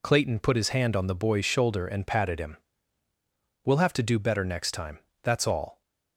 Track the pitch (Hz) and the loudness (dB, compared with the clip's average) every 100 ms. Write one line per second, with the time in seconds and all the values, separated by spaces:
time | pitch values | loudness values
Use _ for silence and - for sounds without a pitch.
0 | - 147 135 113 - 117 104 131 120 101 | 4 2 4 0 0 0 0 0 0 0
1 | 92 90 110 104 95 - 120 104 110 101 | -2 0 0 2 0 2 2 0 -4 -6
2 | - 110 95 82 78 - _ _ _ _ | -2 0 0 -2 -6 -10 _ _ _ _
3 | _ _ _ _ _ _ 131 139 180 - | _ _ _ _ _ _ 0 2 2 2
4 | 117 113 107 104 92 85 - - 80 76 | 0 0 2 0 -2 -4 -6 -6 -10 -12
5 | _ _ - 117 117 82 76 - _ _ | _ _ -2 -2 0 -2 -4 -14 _ _
6 | _ | _